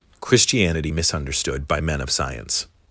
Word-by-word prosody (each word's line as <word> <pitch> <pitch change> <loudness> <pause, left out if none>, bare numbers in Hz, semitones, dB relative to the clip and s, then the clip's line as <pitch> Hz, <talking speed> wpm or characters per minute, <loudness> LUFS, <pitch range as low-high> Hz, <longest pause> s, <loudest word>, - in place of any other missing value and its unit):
CHRISTIANITY 95 - +3
MISUNDERSTOOD 75 -4 -2
BY 75 -1 -1
MEN 75 -2 -3
OF 65 - -7
SCIENCE. - - -2
80 Hz, 125 wpm, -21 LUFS, 75-85 Hz, -, CHRISTIANITY